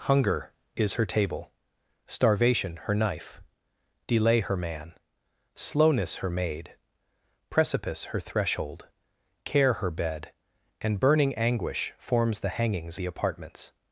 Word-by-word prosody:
Hunger 140 -1 +1 0.2
is 105 -3 +4
her 115 - +1
table, 100 -4 -2 0.6
Starvation 110 -5 +3
her 105 - 0
knife, 105 -2 -3 0.7
Delay 115 0 +3
her 100 -2 -2
man, 85 -2 -7 0.6
Slowness 155 -3 +4
her 95 - -4
maid, 85 -2 -5 0.8
Precipice - - +2
her - - -4
threshold, - - -3 0.6
Care 135 -3 +3
her 95 -5 -4
bed, 80 -1 -5 0.5
and 105 -2 -2
Burning 140 +1 +3
Anguish 115 -2 -1
forms 115 -3 +1
the 100 - -3
hangings 90 -7 -2
the 90 - -5
apartments. 90 - -4
105 Hz, 115 wpm, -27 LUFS, 90-120 Hz, 0.8 s, is